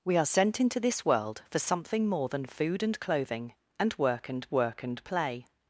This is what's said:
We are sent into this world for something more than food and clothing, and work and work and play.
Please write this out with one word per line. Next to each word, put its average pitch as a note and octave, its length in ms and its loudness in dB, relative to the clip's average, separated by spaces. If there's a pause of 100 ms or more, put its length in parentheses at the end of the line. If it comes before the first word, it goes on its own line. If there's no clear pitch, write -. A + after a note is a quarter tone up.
We F3+ 140 2
are D#3 80 4
sent G3 340 2
into B3+ 200 2
this A#3 260 -2
world A2 460 2
for D#3 80 0
something G3+ 500 0
more D3+ 180 0
than C#3 200 -4
food E3+ 340 -2
and A3 180 -2
clothing, A#2+ 540 -2 (240)
and G#3+ 220 0
work B2+ 300 0
and B2+ 220 -6
work B2 320 0
and B2 200 -6
play. C3+ 440 -4 (220)